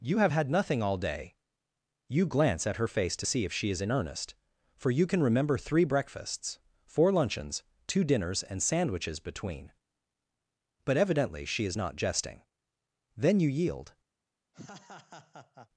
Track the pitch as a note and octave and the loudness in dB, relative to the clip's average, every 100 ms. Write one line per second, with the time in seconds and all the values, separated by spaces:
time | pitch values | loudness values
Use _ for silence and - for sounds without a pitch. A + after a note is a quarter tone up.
0 | A#2 G#3 G3+ D3+ C#3 E3+ G#3 C3+ G#2 F#2+ | 0 2 4 2 2 0 2 0 2 0
1 | F2 D2+ D#2 _ _ _ _ _ _ _ | -2 -4 -8 _ _ _ _ _ _ _
2 | _ C#3 F#3 B2+ D3+ E2 G#2+ F#2+ A2+ - | _ 0 2 2 2 2 -2 -2 0 0
3 | F#2 - - C3 F#2 - G#2+ F2 G2 C3+ | 0 -2 -2 -2 -2 -2 -2 -2 0 0
4 | D#2+ - - - _ _ _ _ C3+ B2 | -2 -6 -12 -14 _ _ _ _ 0 2
5 | F3+ F#3+ C3+ A#2 D3 B2+ - D#3 E3+ C#3 | 2 4 4 4 2 -2 2 2 4 2
6 | - - - - - - _ _ _ - | -2 -10 -10 -10 -10 -12 _ _ _ 4
7 | F3+ F#3 A#2+ - D2 - _ _ - F#3+ | 4 4 2 -2 -6 -10 _ _ -4 0
8 | D#3 B2+ F2 F#2+ - F#2+ - E3 E3 F2+ | 2 2 2 -4 -6 -4 -2 0 0 -2
9 | - D#2 - - G2+ D2 C#2 _ _ _ | -4 -8 -10 -8 -8 -8 -14 _ _ _
10 | _ _ _ _ _ _ _ _ - C3+ | _ _ _ _ _ _ _ _ 0 2
11 | G3 D3 B2+ D#2 C#2+ - G2+ F#2+ F2+ - | 4 2 0 -4 -6 -2 -2 -2 -4 -2
12 | G2 - - - _ _ _ _ _ _ | -2 -2 -6 -14 _ _ _ _ _ _
13 | _ - C#3+ G3+ D#3 C3+ F3 C2+ C#2 _ | _ 0 2 4 2 2 -2 -4 -12 _
14 | _ _ _ _ _ - - G3+ - F#3 | _ _ _ _ _ -20 -20 -20 -20 -20
15 | _ E3 - D3+ - - A#2 | _ -20 -20 -20 -20 -20 -20